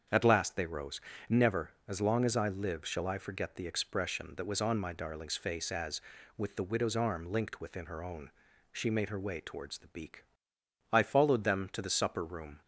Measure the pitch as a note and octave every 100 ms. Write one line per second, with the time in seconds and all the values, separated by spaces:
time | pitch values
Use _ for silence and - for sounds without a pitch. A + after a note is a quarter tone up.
0 | _ G#2 A#2 G#2 F2 - E2+ D#2 C#2+ -
1 | - - - A#2 A#2+ F#2 D#2 _ - F#2+
2 | G#2 A#2 B2 A2+ G#2 F#2+ G2+ D#2+ - -
3 | F2+ G2 - F#2+ F2+ - F2 - - G2+
4 | F2+ - D#2 D2+ F#2 G2 A2+ A2 F#2 E2+
5 | E2 D#2 D#2+ - F#2+ E2+ - F2+ D#2+ -
6 | - - - - G#2 - F#2 A2+ A#2 A2+
7 | A#2 E2+ E2+ G#2+ G#2+ - E2 F#2+ E2 D#2+
8 | F2+ E2 C#2+ _ _ _ _ - A#2 A2
9 | G2 G#2 G2 E2 - - C#2+ - D#2+ E2+
10 | D#2 - _ _ _ _ _ _ _ A2+
11 | G#2+ C3+ D3 B2 G#2 G2 F#2+ - F#2+ -
12 | G2 - D#2+ E2+ D#2 D2